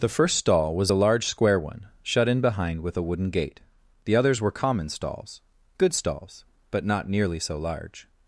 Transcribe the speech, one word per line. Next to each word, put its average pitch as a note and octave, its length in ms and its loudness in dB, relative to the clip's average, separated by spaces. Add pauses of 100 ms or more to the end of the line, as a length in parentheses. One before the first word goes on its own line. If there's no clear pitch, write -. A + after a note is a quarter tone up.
The A#2+ 80 0
first E3 280 2
stall D#2+ 380 2
was F#2+ 160 2
a G2 60 4
large G#2+ 320 2
square G2+ 320 2
one, D2+ 280 -10 (160)
shut A#2+ 260 2
in B2 120 2
behind F#2 420 -2
with E2+ 140 -4
a F2+ 60 -2
wooden F2 280 -2
gate; E2+ 280 -2 (460)
the G#2 100 2
others B2+ 260 2
were G#2 120 0
common A2 360 -2
stalls, - 520 -10 (360)
good F#3 160 4
stalls, - 520 -6 (260)
but G2+ 140 -2
not G2+ 240 -2
nearly G2 320 0
so D2+ 180 -6
large. D#2+ 480 -8 (200)